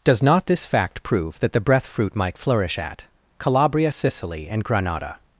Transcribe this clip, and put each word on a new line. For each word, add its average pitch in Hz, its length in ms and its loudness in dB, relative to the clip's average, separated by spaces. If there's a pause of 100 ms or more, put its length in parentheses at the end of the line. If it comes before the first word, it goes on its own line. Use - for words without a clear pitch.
Does 135 200 4
not 156 240 4
this 180 180 0
fact - 400 -2
prove 82 380 -2
that - 140 -2
the 120 60 2
breath 131 280 2
fruit - 280 -2
might 92 220 -2
flourish 107 400 0
at 80 280 -10 (340)
Calabria, 147 520 2
Sicily, 82 600 -4
and 110 120 -2
Granada? 87 580 -2 (200)